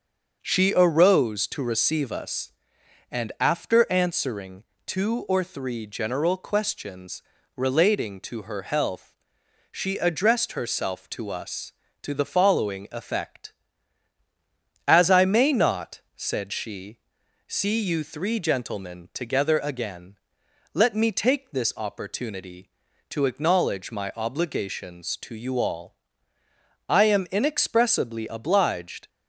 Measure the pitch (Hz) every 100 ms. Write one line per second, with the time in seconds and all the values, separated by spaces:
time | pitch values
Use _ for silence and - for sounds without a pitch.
0 | _ _ _ _ - - 190 180 180 156
1 | 185 180 120 104 - - 123 113 - 160
2 | 127 90 - - - _ _ _ _ _
3 | _ 123 110 - 131 170 - 233 - 180
4 | 180 - 135 104 95 92 _ _ - 185
5 | 208 240 - 185 175 147 131 120 107 -
6 | 110 131 165 180 - 208 208 - 104 92
7 | 92 - _ _ _ - 131 139 190 196
8 | 110 98 - 117 98 101 95 151 120 92
9 | _ _ _ _ _ _ _ - 190 190
10 | 175 156 208 240 - 147 120 - 101 92
11 | _ - 104 90 87 - - _ _ _
12 | - 139 139 180 196 160 107 98 101 120
13 | - 104 85 _ - _ _ _ _ _
14 | _ _ _ _ _ _ _ _ - 165
15 | 170 185 190 214 277 262 147 92 - -
16 | _ _ - 113 98 - 117 98 98 113
17 | _ _ _ _ _ - 202 226 196 165
18 | 147 147 202 226 165 131 - 107 92 90
19 | 85 - 117 131 147 156 147 127 107 90
20 | 90 101 _ _ _ _ _ 156 233 214
21 | 226 - 233 285 _ 135 117 - 104 -
22 | 101 - 117 98 92 90 95 _ _ _
23 | _ 156 135 117 160 185 135 98 - 107
24 | 98 - 113 135 170 123 98 - 92 87
25 | - - - 113 123 127 104 85 87 _
26 | _ _ _ _ _ _ _ _ - 165
27 | 214 202 180 196 277 302 - 226 240 -
28 | 123 113 110 113 123 196 147 92 87 -
29 | - _